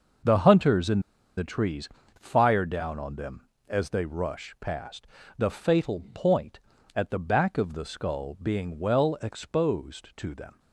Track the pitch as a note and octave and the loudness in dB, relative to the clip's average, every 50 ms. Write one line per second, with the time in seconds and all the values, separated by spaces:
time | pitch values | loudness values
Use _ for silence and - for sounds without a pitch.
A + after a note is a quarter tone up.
0 | _ _ _ _ - A#2 A2 G2+ F2 F#3+ G#3 F#3 - D3+ A2 F#2 F2 G2+ A2 G2+ | _ _ _ _ 4 4 4 8 8 8 8 8 6 4 2 4 2 2 0 0
1 | F#2+ _ _ _ _ _ _ F#2 F2 - - - A2+ F#2 D#2 C#2+ D2 - - _ | 0 _ _ _ _ _ _ -6 -6 -6 -2 -2 -2 -2 -2 -6 -10 -14 -18 _
2 | _ _ _ _ - - - A#2+ A#2+ A#2+ A2+ G2+ F#2 E2 E2+ E2+ E2 D#2+ D#2 D2 | _ _ _ _ -20 0 2 4 6 6 4 2 2 0 -4 -4 -4 -4 -6 -6
3 | C#2+ C#2+ C#2+ C#2 D2 C#2 C2 - _ _ _ _ _ _ G#2 G2+ F#2 - - G2 | -8 -8 -8 -10 -10 -10 -12 -14 _ _ _ _ _ _ -2 -2 -2 -2 -2 -4
4 | F2+ D#2 D2+ E2+ F2+ D#2+ - - - - - _ - G2 E2 D2 - - - - | -4 -4 -4 -4 -4 -4 -4 -8 -14 -18 -18 _ -8 -8 -8 -8 -10 -12 -16 -18
5 | _ - - - - - - - A#2 G2 - - - - E3 E3+ D#3 - G#2+ F2 | _ -20 -20 -20 -20 -20 -4 0 0 0 0 -2 2 2 2 4 2 0 -6 -8
6 | F#2 - - - - F3+ F#3 - D#2 D2+ - - _ _ _ _ _ _ _ A2 | -8 -14 -16 -2 2 2 2 2 0 -8 -20 -20 _ _ _ _ _ _ _ -4
7 | G2+ - - F#2+ E2+ E2 G2+ B2+ F3 F#3+ - - G#2+ E2+ D#2 D#2+ D2+ - - - | -2 -2 -4 -6 -2 2 2 2 2 2 0 -2 -2 -2 -4 -8 -8 -10 -10 -6
8 | - F2 D2 C#2 C#2 C#2 D#2+ F#2+ F2 A2 G#2+ G2+ F2+ F2 D#2+ D2+ F2 G2+ A#2 C3 | -4 -4 -4 -4 -6 -10 -10 -6 -4 -2 -2 -2 -4 -6 -8 -4 -2 0 2 2
9 | C#3+ D#3 D#3 - - A2 - - - _ - D#3 E3+ D#3 A2+ D#2 C2 - - - | 2 2 0 -4 -8 -10 -10 -10 -16 _ -2 0 0 0 0 -2 -6 -12 -18 -18
10 | - - _ - - F#2 C#2+ C#2+ D2 D2+ - _ _ _ | -20 -20 _ -10 -10 -10 -10 -10 -14 -16 -18 _ _ _